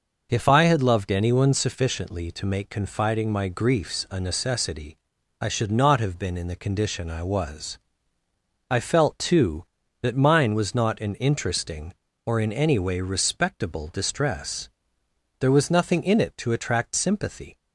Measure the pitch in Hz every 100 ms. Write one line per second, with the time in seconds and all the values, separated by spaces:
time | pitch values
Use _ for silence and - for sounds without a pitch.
0 | _ _ _ 120 - 139 170 165 127 117
1 | 101 98 113 123 135 131 127 - 131 -
2 | 90 87 85 - 101 98 101 - 95 -
3 | 107 110 110 104 95 90 113 127 - -
4 | - 95 92 - 131 123 - 80 76 _
5 | _ _ _ _ 110 - 101 113 143 135
6 | 101 90 95 87 87 87 107 98 107 -
7 | 85 80 90 101 87 73 - - _ _
8 | _ _ _ _ _ _ _ 120 - 165
9 | 147 - - 170 104 78 - _ _ _
10 | 123 123 143 165 123 107 104 120 113 -
11 | 104 95 131 147 92 - - 78 78 _
12 | _ _ - 113 110 107 160 120 90 90
13 | 92 95 - - 185 _ 92 80 78 -
14 | - - 143 71 - - - _ _ _
15 | _ _ _ _ 131 139 139 175 - 170
16 | 175 214 117 - 120 117 - 117 - -
17 | 170 202 - - - _ _